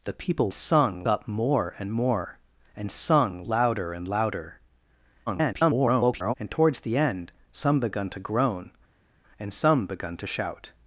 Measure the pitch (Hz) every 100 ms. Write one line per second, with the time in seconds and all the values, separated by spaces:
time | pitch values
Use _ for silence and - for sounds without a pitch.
0 | - - - 160 107 - - 160 123 90
1 | 98 107 - 104 120 135 87 - 101 113
2 | 123 107 87 - _ _ _ - 104 -
3 | - 156 113 90 90 113 123 110 87 85
4 | 90 104 110 95 82 - _ _ _ _
5 | _ _ - 101 147 98 160 127 131 123
6 | 123 - 202 247 107 - 160 139 113 123
7 | 151 92 85 _ _ - 143 147 117 104
8 | 98 98 95 110 131 92 90 _ _ _
9 | _ _ _ _ 104 - 156 147 98 92
10 | 85 85 101 - 92 - - _